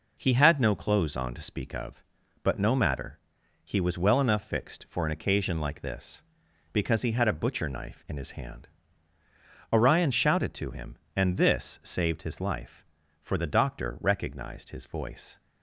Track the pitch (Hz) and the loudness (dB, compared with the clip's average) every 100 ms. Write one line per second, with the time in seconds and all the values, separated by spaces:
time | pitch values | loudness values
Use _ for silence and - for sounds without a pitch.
0 | _ _ 135 123 151 147 113 98 - 104 | _ _ 2 6 6 6 2 2 2 2
1 | 78 65 64 58 - - 65 60 57 - | 2 0 -4 -4 -6 -6 -6 -6 -8 -12
2 | _ _ _ _ 98 - 104 131 90 65 | _ _ _ _ -2 2 0 2 2 0
3 | 58 - _ _ _ _ - 104 87 85 | -6 -12 _ _ _ _ -4 0 0 2
4 | 95 127 127 107 - 69 - - - - | 4 4 4 0 0 -8 -6 -16 -8 -4
5 | 80 78 - 101 95 82 73 73 69 57 | -2 -2 0 0 2 -2 -2 -4 -8 -8
6 | - - _ _ _ _ _ 107 98 113 | -10 -14 _ _ _ _ _ -4 0 0
7 | 120 117 113 78 113 - 76 62 55 - | 0 2 0 2 -2 -2 -4 -4 -8 -12
8 | - 73 65 - 60 55 - _ _ _ | -8 -6 -6 -8 -10 -12 -18 _ _ _
9 | _ _ _ _ _ - - 113 123 165 | _ _ _ _ _ -20 0 4 6 4
10 | 160 123 151 175 101 - 69 62 57 55 | 2 2 2 2 -2 -4 -8 -6 -10 -14
11 | _ - 95 95 170 71 - - - - | _ 0 2 4 2 2 -2 -8 -6 0
12 | 85 80 80 - 98 60 60 - _ _ | 0 -2 -6 -4 -4 -4 -8 -20 _ _
13 | _ _ - 87 78 107 135 - 62 - | _ _ -4 -2 0 0 0 -2 -6 -2
14 | 95 98 67 64 55 55 - 65 - 82 | -2 0 -4 -6 -10 -10 -12 -12 -8 -8
15 | 62 - - - _ _ | -8 -10 -14 -18 _ _